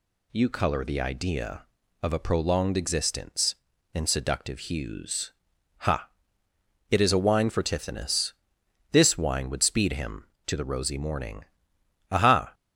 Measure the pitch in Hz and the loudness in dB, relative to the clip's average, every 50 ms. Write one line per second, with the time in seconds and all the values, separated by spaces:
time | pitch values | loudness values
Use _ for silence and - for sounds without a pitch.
0 | _ _ _ _ _ _ - 110 123 120 - - 104 80 71 69 65 69 71 69 | _ _ _ _ _ _ 0 0 0 0 2 0 0 0 0 0 -2 -2 -2 -2
1 | 64 65 65 65 85 92 82 65 58 52 50 50 - _ _ _ _ _ _ _ | -2 -4 -4 -4 -2 -2 -2 -2 -4 -6 -10 -14 -16 _ _ _ _ _ _ _
2 | - 85 82 80 - - 92 82 78 85 87 92 92 95 95 92 82 82 87 78 | -4 -2 -2 -2 0 0 0 2 2 2 2 2 2 2 0 0 -2 0 -2 0
3 | - - - - 50 - _ - - - - _ _ _ _ _ _ _ _ 85 | -2 -2 -4 -6 -12 -8 _ -2 -2 -2 -4 _ _ _ _ _ _ _ _ -4
4 | 80 - - 76 - 76 69 - - - 67 65 - - 87 78 67 55 53 50 | -2 0 -2 -2 0 -2 -4 -4 -4 -10 -10 -10 -8 -6 -6 -6 -4 -6 -10 -12
5 | - - - - - - _ _ _ _ _ _ _ _ _ _ - - 80 - | -10 -8 -8 -8 -8 -10 _ _ _ _ _ _ _ _ _ _ 0 0 0 0
6 | - _ _ _ _ _ _ _ _ _ _ _ _ _ _ _ _ _ 117 98 | -2 _ _ _ _ _ _ _ _ _ _ _ _ _ _ _ _ _ 4 4
7 | 104 92 98 92 95 104 107 107 110 113 - 95 90 - - 78 - - 64 53 | 4 4 4 4 4 4 4 4 2 2 0 -2 -2 -2 -4 -4 -4 -8 -8 -8
8 | 53 - - - - - - _ _ _ _ _ _ _ _ _ _ _ - 151 | -4 -2 -2 -2 -2 -4 -8 _ _ _ _ _ _ _ _ _ _ _ 6 6
9 | 165 - - - 80 71 65 67 65 64 69 69 - - - 113 104 82 69 69 | 6 6 4 2 0 0 0 -2 -2 -4 -2 0 0 0 2 2 0 0 0 -4
10 | 65 55 52 50 - _ _ _ _ - - 73 69 65 67 65 65 - 69 69 | -6 -8 -8 -12 -16 _ _ _ _ -6 -4 -4 -4 -4 -4 -4 -4 -4 -4 -4
11 | 73 78 76 69 64 55 50 52 - _ _ _ _ _ _ _ _ _ _ _ | -4 -4 -4 -4 -6 -8 -10 -14 -16 _ _ _ _ _ _ _ _ _ _ _
12 | _ _ 98 92 107 123 127 78 - - - _ _ _ _ | _ _ 0 4 6 6 4 4 2 -6 -16 _ _ _ _